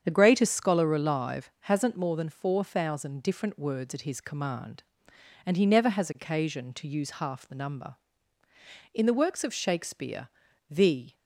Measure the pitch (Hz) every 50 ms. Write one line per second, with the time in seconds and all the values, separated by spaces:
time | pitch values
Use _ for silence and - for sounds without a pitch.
0 | _ 175 156 196 202 214 262 - 233 - - - - 196 175 170 165 156 156 147
1 | 147 151 147 135 120 127 127 131 - - _ _ - - 202 190 247 240 - 180
2 | 180 170 165 156 165 156 - _ - 185 185 196 190 - - 185 165 156 151 139
3 | - 143 139 139 - 196 185 - - 208 - - 143 147 135 131 131 127 - 139
4 | - 151 127 - _ - 151 147 143 139 127 117 - 110 110 - _ _ _ _
5 | _ - _ - - - - - - 185 180 175 202 202 214 226 233 247 190 208
6 | 180 - 147 - - - 165 156 156 156 139 143 123 127 123 - - 147 143 151
7 | 143 - - - 165 139 131 - - _ 131 131 139 143 147 127 - - 127 _
8 | _ _ _ _ _ _ _ _ _ _ _ - - - - - - _ _ -
9 | 220 233 240 247 302 359 - - - 262 - - - 196 175 170 - - - _
10 | 135 123 - 95 - - _ _ _ _ _ _ _ _ 147 156 196 180 147 127
11 | 120 - _ _ _